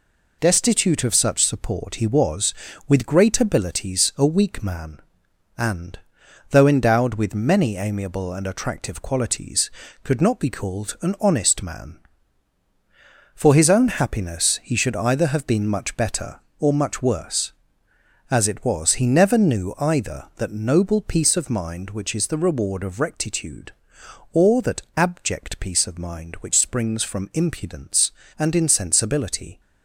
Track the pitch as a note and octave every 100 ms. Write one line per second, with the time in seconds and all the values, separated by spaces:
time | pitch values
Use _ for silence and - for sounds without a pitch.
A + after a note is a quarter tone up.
0 | _ _ _ _ D#3+ F3+ - G#3 F#3 D3
1 | A#2+ - A2+ - - G#2+ - F#2 - -
2 | A2 C#3 G2 D#2 - - - - - C#3
3 | A#2 D3+ A3 - G#3+ C3+ F2+ - F#2+ F#2
4 | - - C#3+ F3 G3+ - G2+ E2+ D#2+ D2+
5 | _ _ _ _ _ - A#2 F2+ F2 -
6 | _ _ - - _ C#3+ C#3+ C#3+ A#2 A2+
7 | B2 A2 G#2 G#2 A#2 G3 C3 F#2+ G#2 G#2
8 | G2 F#2 F#2 F#2 F#2+ - - - - E2+
9 | - C3 A2+ - - - - - - -
10 | - B2 F#3+ A#3+ B2 - G2 F#2+ G#2+ -
11 | F3 G3+ G#3 C#3 - - F#2 - B1 -
12 | _ _ _ _ _ _ _ _ _ _
13 | - _ _ - D3+ C#3+ D#3 G#3 B3+ -
14 | B2+ - F2+ E2+ - - - A#2 B2+ G#2
15 | A#2 C3+ D#3+ D3+ - A2 G#2 G#2 - -
16 | A2+ - - - _ _ D3 C#3+ C#3 -
17 | B2+ F2+ - - - _ _ _ _ _
18 | _ _ _ B2 G#2+ G2 B2+ E2+ D#2+ -
19 | B2 C#3+ G3 A#3 F#3+ A2 F2+ - D3 D#3
20 | F2 C#2+ - - A2+ G#2 A2 D#3 G3+ G#3+
21 | - E3+ D#3 F#3 D3+ A2 E2+ E2+ F#2+ G#2+
22 | G2 A2 - D#3 F3+ C#3 G2+ F#2+ G2 F#2
23 | D#3 - A2 - E2 B1 - - _ -
24 | - - - E3 F#3+ B3 G3+ - - -
25 | F3+ F3 - G2 - - G2 F2 - F2
26 | F2 E2 E2 D#2+ - - - B2 A2+ A2
27 | - G2 G2 D#3+ E3+ - F2+ C#2+ C#2 -
28 | - _ - - D#3 E3+ D#3+ - F2+ -
29 | G#2+ D3 G#2+ - - - _ _